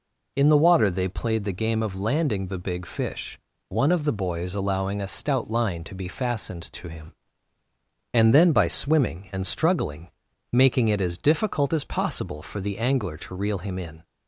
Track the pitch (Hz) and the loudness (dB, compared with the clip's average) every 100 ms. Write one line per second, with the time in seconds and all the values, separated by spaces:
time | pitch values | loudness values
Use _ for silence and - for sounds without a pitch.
0 | _ _ _ - 143 147 165 165 104 90 | _ _ _ 2 4 6 6 6 4 2
1 | 92 - 117 110 101 92 110 110 110 95 | -2 -2 0 0 -2 -2 -2 0 -2 -2
2 | 101 147 156 101 92 92 92 90 90 - | -2 0 0 -2 -2 -4 -4 -6 -6 -6
3 | 123 - - - _ _ _ 104 139 175 | -4 -6 -12 -14 _ _ _ 0 2 2
4 | 147 104 92 85 90 98 98 95 95 101 | 0 -2 -2 -2 -2 -2 0 0 -2 -2
5 | 98 - - 135 - 113 110 85 80 95 | -4 -4 -2 -2 0 -2 0 -2 -8 -6
6 | 92 - 123 117 - 87 - - 82 82 | -8 -4 -4 -2 -4 -8 -10 -10 -10 -10
7 | 78 _ _ _ _ _ _ _ _ _ | -12 _ _ _ _ _ _ _ _ _
8 | _ 117 113 131 180 120 85 - 135 156 | _ 4 6 8 6 4 2 0 2 2
9 | 98 82 - 98 92 - 160 180 87 73 | 2 -4 -6 -4 -2 0 0 2 -2 -6
10 | 82 _ _ _ _ 120 131 - 113 104 | -14 _ _ _ _ 2 4 4 2 2
11 | 90 87 143 160 208 - 139 160 - - | 0 0 0 2 0 0 0 0 -2 -2
12 | 196 - 90 76 - 104 98 98 120 139 | -2 -2 -4 -6 -6 -4 -4 -2 0 0
13 | 98 78 - 92 104 98 95 92 85 80 | 0 -6 -8 -4 -2 -2 -2 -4 -6 -10
14 | _ _ | _ _